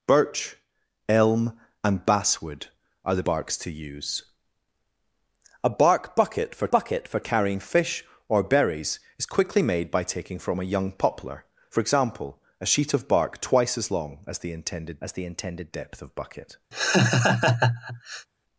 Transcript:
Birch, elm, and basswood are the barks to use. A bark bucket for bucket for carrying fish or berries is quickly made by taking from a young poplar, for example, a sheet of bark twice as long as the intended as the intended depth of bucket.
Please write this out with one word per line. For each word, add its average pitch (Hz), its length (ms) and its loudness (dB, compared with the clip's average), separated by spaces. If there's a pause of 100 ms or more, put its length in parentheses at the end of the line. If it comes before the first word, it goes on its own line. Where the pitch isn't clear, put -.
Birch, - 500 2 (500)
elm, 113 500 4 (260)
and 98 220 2
basswood 90 640 0 (380)
are 95 100 0
the 92 100 -2
barks 80 320 -2
to - 140 -10
use. 73 600 -10 (1300)
A - 60 4
bark 160 440 4
bucket - 400 0
for - 160 -2
bucket - 380 0
for 110 140 -4
carrying 101 400 0
fish - 440 -2 (240)
or 104 140 4
berries 95 560 0 (200)
is - 80 -6
quickly 190 360 0
made 87 300 0
by 92 120 0
taking 90 360 -8
from 90 180 -4
a 92 140 -4
young 95 200 -2
poplar, - 520 -4 (260)
for 117 120 0
example, 110 580 -2 (220)
a 104 40 -6
sheet - 280 0
of 131 140 -2
bark 85 340 2
twice 123 340 2
as 113 160 -4
long 76 340 -6
as 85 120 -8
the 85 160 -8
intended 82 480 -8
as 90 120 -8
the 92 160 -8
intended 87 440 -10
depth - 320 -12
of 71 120 -18
bucket. - 420 -12 (2000)